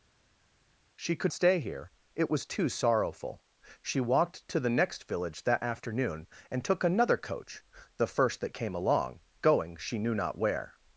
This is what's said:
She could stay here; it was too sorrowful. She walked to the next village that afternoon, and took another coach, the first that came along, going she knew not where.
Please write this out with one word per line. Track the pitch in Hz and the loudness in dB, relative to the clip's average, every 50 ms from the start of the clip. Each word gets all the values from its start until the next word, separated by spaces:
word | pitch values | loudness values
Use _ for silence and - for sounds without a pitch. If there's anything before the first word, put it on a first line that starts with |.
| _ _ _ _ _ _ _ _ _ _ _ _ _ _ _ _ _ _ _ | _ _ _ _ _ _ _ _ _ _ _ _ _ _ _ _ _ _ _
She | - - - 143 | -10 -4 -4 -4
could | - - 180 | 0 0 -2
stay | - - 180 175 190 175 | 0 4 4 4 4 4
here; | 123 101 73 69 71 - _ _ _ _ _ | 0 -4 -6 -8 -10 -14 _ _ _ _ _
it | - 165 - | -2 0 2
was | 156 143 - | 0 -2 -2
too | - - - 185 127 | -4 -2 0 0 0
sorrowful. | - - - 120 117 110 98 85 - - - 60 55 - _ _ _ _ - - - _ | 0 2 2 4 4 4 2 0 -2 -6 -8 -10 -10 -10 _ _ _ _ -20 -20 -20 _
She | _ - - 139 | _ -2 -2 0
walked | 123 117 127 147 175 175 - - _ - | 2 4 4 2 2 0 -4 -20 _ -4
to | - 160 | -2 0
the | 123 120 | 0 2
next | 117 131 180 185 - - - - | 2 2 2 0 -2 -14 -6 -4
village | 98 87 87 85 78 - _ | -4 -2 -2 -4 -6 -4 _
that | 123 120 - | 0 0 2
afternoon, | 113 120 113 - - 120 107 123 131 101 80 80 85 _ - - - - | 0 -4 -4 -4 -6 -6 -4 -2 -2 -2 -4 -6 -10 _ -20 -20 -10 -6
and | 123 127 | -6 -6
took | - - 190 - - | 0 0 0 2 2
another | 170 175 214 240 214 135 | 0 2 2 2 2 2
coach, | - - - 95 - - - - - _ _ - - - _ _ | -2 0 -8 -8 -8 -8 -14 -16 -18 _ _ -20 -20 -20 _ _
the | - 117 | -2 -2
first | - - - 135 120 - - | 0 4 2 2 2 2 -2
that | - - | -6 -6
came | - - 120 107 90 | -4 -4 -4 -4 -2
along, | 87 92 110 143 110 67 62 64 - _ _ _ _ | -2 2 2 2 2 0 -4 -8 -14 _ _ _ _
going | - 156 156 113 82 85 85 - | 4 4 4 4 0 -4 -8 -10
she | - - 123 107 | -8 -6 -4 -2
knew | 107 117 113 | 0 0 0
not | 104 90 78 - | 0 -2 -2 -2
where. | - 107 107 90 67 52 - - _ _ _ _ | 0 0 0 0 -2 -6 -8 -16 _ _ _ _